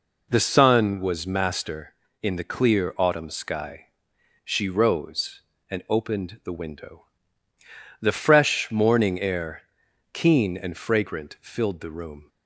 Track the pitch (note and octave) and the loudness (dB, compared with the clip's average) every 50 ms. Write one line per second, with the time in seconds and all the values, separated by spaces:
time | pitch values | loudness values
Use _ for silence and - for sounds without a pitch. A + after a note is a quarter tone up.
0 | _ _ _ _ _ _ A#2+ A2+ - - - D3 C3+ C3 B2 A#2+ G#2+ G2+ G2 F#2+ | _ _ _ _ _ _ 0 2 2 4 4 6 6 6 6 4 2 0 -2 -2
1 | F#2 F#2 F2 D#2+ E2 F#2+ F#2 F#2+ F#2+ F#2 F2+ - - - D#2 D#2 D#2 - _ _ | -2 -4 -4 -4 -6 -4 -2 -2 -2 -2 -4 -6 -8 -10 -10 -12 -12 -18 _ _
2 | _ _ _ _ - G#2 F#2 F2 F2 _ - - C3 A#2+ A2 G2+ F2+ F2 - - | _ _ _ _ -6 -4 -4 -4 -6 _ -2 0 2 2 4 2 0 -2 -2 0
3 | F#2 F2+ E2+ E2+ E2 D#2 - - - - E2+ D2+ D2 C#2+ D2 - _ _ _ _ | 0 0 0 -4 -10 -12 -12 -14 -8 -8 -8 -8 -8 -10 -12 -18 _ _ _ _
4 | _ _ _ _ _ _ _ _ _ - - - G#2 F#2+ F2+ G2 A#2 A2+ F#2 D#2 | _ _ _ _ _ _ _ _ _ -8 -6 -4 -4 -2 0 2 2 2 2 0
5 | D2 D2+ D#2 - - - - - _ _ _ _ _ _ G2 F#2 - - G#2+ A2+ | -4 -8 -8 -8 -8 -8 -12 -20 _ _ _ _ _ _ -10 -10 -4 -2 -2 -2
6 | - - G#2+ G2+ F#2 E2+ - - _ F2+ F2 E2 E2 D#2 D2+ C#2+ - - E2 - | -2 -2 -6 -6 -6 -8 -12 -14 _ -12 -10 -8 -10 -10 -10 -14 -16 -18 -20 -20
7 | _ _ _ _ _ _ _ _ _ _ _ _ _ - - - - - - _ | _ _ _ _ _ _ _ _ _ _ _ _ _ -20 -20 -20 -20 -20 -16 _
8 | A2 G#2+ - - - - D3+ D3+ C#3 - - - - - A2+ G#2+ G#2+ A2+ A#2 A#2 | -2 -2 -2 0 6 8 8 8 8 4 -2 -4 -4 -2 0 4 4 6 6 4
9 | G#2+ G2 F2+ F2+ G2 G2 F#2 F2 E2+ D#2+ D#2+ - _ _ _ _ _ _ _ _ | 4 2 0 0 -2 -2 -2 -2 -4 -6 -10 -14 _ _ _ _ _ _ _ _
10 | _ _ - - - E3+ D#3+ C#3 G#2+ F#2 F2 - - F2+ E2+ - - - A2+ G#2+ | _ _ -12 0 4 4 4 4 4 0 -2 -6 -6 -8 -8 -8 -2 0 0 0
11 | G2+ - F#2 D#2+ D2 D2 - _ _ - - - A#2 G2+ F#2 D#2+ E2 E2 D#2 E2 | 0 -2 -6 -10 -10 -12 -18 _ _ -10 -4 -2 -2 -2 -4 -6 -12 -12 -10 -10
12 | E2+ D#2+ D2+ D2 C#2+ C2+ _ _ _ | -10 -12 -12 -16 -18 _ _ _ _